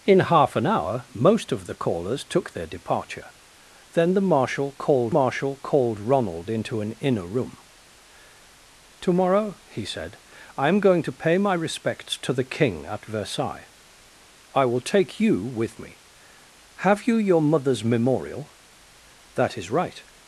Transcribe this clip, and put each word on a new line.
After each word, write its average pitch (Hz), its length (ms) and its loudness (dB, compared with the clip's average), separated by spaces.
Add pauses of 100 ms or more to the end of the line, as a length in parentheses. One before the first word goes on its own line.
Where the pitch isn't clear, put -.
In 190 180 6
half 151 340 4
an 113 100 0
hour 127 480 -2
most 190 380 2
of 95 160 -6
the - 80 -10
callers 98 480 -4
took - 280 -4
their 87 140 -10
departure, - 680 -8 (640)
then 170 220 2
the 196 120 2
marshal 139 440 2
called 123 420 0
marshal 139 440 0
called 120 420 0
Ronald 101 500 0
into 110 320 -4
an 107 200 -6
inner 113 260 0
room. 101 320 -6 (1400)
"Tomorrow," 185 640 2
he - 180 -10
said, - 360 -10 (360)
"I 135 120 0
am 196 120 4
going 180 240 4
to - 160 -8
pay 165 180 2
my 202 160 0
respects - 640 -6
to - 160 -4
the 123 100 -2
king 95 400 0
at 98 220 -10
Versailles. 107 640 -6 (840)
I 135 120 4
will 123 160 0
take - 400 0
you 123 240 2
with 117 340 -6
me. - 200 -20 (760)
Have 202 340 0
you 226 80 2
your 190 260 4
mother's 139 400 2
memorial? 113 680 -2 (840)
That 123 200 -2
is 95 140 -10
right. 160 340 -4 (240)